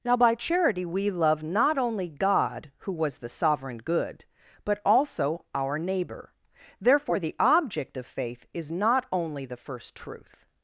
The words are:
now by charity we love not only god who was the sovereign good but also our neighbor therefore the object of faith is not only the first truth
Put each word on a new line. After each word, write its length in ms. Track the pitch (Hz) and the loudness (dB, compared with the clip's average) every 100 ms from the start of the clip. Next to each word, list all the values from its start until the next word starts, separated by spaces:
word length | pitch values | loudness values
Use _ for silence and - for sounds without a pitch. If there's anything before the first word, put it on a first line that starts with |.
now 140 | 240 240 | 0 4
by 180 | 233 | 4
charity 520 | 233 - 349 330 180 175 | 2 0 2 2 0 -2
we 240 | 185 202 | 0 0
love 320 | 180 156 156 | 2 2 2
not 360 | 156 190 269 277 | 0 2 2 2
only 300 | 247 220 175 | -2 -2 -6
god 640 | 143 190 185 123 120 - _ | -2 2 2 2 -4 -14 _
who 140 | - | -6
was 260 | 165 156 - | -2 -2 -2
the 100 | 117 | -8
sovereign 500 | - 160 147 135 117 | 0 0 0 -4 -8
good 460 | 120 170 104 - - _ _ _ | -2 -2 -2 -8 -20 _ _ _
but 160 | - 208 | -4 0
also 600 | - 233 294 - 143 156 _ | 4 4 2 0 -2 -2 _
our 240 | 139 135 151 | -4 -2 -2
neighbor 540 | 175 190 160 - - _ _ _ - _ | -2 -2 -4 -8 -14 _ _ _ -20 _
therefore 400 | 214 277 - 196 | 2 2 2 -2
the 160 | 160 - | -2 0
object 580 | 220 320 277 160 131 135 | 4 4 2 -6 -6 -10
of 100 | 123 | -8
faith 400 | - 123 123 _ | -6 -6 -6 _
is 180 | 170 151 | -8 -6
not 340 | 170 208 262 - | -2 2 0 0
only 340 | 180 165 147 131 | -2 -2 -6 -8
the 100 | 123 | -10
first 380 | - 123 - | -8 -10 -10
truth 520 | - - - - - _ _ | -12 -12 -12 -14 -20 _ _